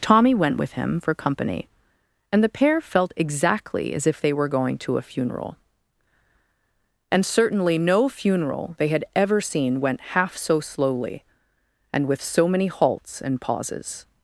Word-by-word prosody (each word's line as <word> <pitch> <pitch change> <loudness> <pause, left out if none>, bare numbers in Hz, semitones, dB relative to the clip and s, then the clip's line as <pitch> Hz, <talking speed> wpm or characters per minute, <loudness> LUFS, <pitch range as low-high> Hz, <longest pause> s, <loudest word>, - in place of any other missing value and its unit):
Tommy 225 +4 +7
went 170 - +2
with - - -3
him - - -2
for 160 -2 -1
company, 145 -3 -4 0.6
and 205 +2 +5
the 225 - +4
pair 300 +7 +3
felt 185 - 0
exactly 165 +5 -1
as 150 - -3
if 155 - +2
they 150 -2 +1
were 145 0 0
going 130 -2 -1
to - - -2
a - - -2
funeral; - - -6 1.5
and 185 +1 +4
certainly 205 -7 +2
no 185 +10 +4
funeral 180 - -2
they 150 - +1
had 155 0 0
ever 200 +2 +3
seen 135 -9 -1
went 135 -2 -1
half 185 -1 0
so 160 -2 +1
slowly, 135 -4 -3 0.7
and 140 +1 0
with 140 0 -1
so 170 0 +2
many 185 +1 +1
halts 175 - -1
and 130 -2 -3
pauses. - - -6
170 Hz, 160 wpm, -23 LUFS, 145-200 Hz, 1.5 s, Tommy